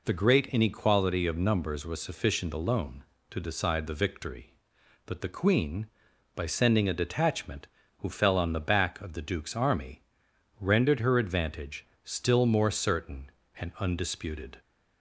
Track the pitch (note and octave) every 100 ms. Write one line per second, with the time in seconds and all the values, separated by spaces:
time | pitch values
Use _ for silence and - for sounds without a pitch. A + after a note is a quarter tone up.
0 | - F2 G#2+ C3+ - A#2 A2 - G#2+ G2+
1 | F#2+ F2+ E2+ E2 F#2 F#2 D#2 D2+ E2 E2
2 | - - A2+ - F2 D#2 F2 A#2+ C#2+ C2+
3 | - _ _ - E2 - F#2 D#2+ D#2 D2+
4 | G2 - D#2+ A#1+ - _ _ _ _ _
5 | - F2+ F2+ - F#3+ E3 D2+ F2 A2 _
6 | _ _ _ - E2+ - A#2+ A2 G2 E2+
7 | E2+ - D#3+ - - C#2+ - _ _ _
8 | F#2+ - G#2 F#2+ E2+ D#2+ D2+ G#2 F2+ -
9 | E2 D#2 D#2 F2 D#2 A#2 C3+ G#2 C#2 C#2+
10 | _ _ _ _ _ _ F#2+ G#2+ C3 C#3
11 | A#2+ B2 G#2 F2+ D#2+ D2+ D2 - _ _
12 | - - - B2 B2 G#2+ G#2+ - - E2
13 | D2 C#2 C#2 _ _ - F2 - F#2+ E2+
14 | F2+ - E2 D2+ C2+ - _ _ _ _